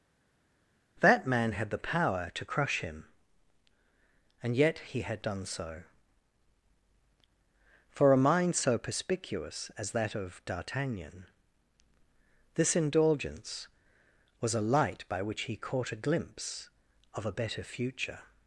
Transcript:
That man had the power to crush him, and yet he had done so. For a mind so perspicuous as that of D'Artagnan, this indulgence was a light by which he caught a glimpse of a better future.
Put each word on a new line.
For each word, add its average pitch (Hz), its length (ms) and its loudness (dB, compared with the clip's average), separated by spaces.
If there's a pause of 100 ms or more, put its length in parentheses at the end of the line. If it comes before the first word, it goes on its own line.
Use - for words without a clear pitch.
(1000)
That 214 260 8
man 117 260 2
had 104 180 -4
the 104 80 -2
power 101 560 0
to - 100 -8
crush - 360 -2
him, 78 260 -10 (1400)
and 120 140 -2
yet 151 240 4
he - 220 -6
had 101 220 -6
done 98 240 -4
so. 82 380 -8 (2000)
For 139 220 8
a 131 60 10
mind 170 380 4
so 120 220 2
perspicuous - 1000 -6
as 104 140 -6
that 110 220 -2
of 95 320 -8
D'Artagnan, 92 800 -6 (1300)
this 165 200 2
indulgence 151 920 2 (760)
was 113 120 0
a 110 80 0
light 113 460 2
by 95 140 -4
which 104 220 -4
he 110 120 -6
caught - 360 -4
a 113 40 -8
glimpse - 760 -4 (440)
of 107 120 -6
a 104 60 -2
better 110 320 -6
future. - 560 -6 (260)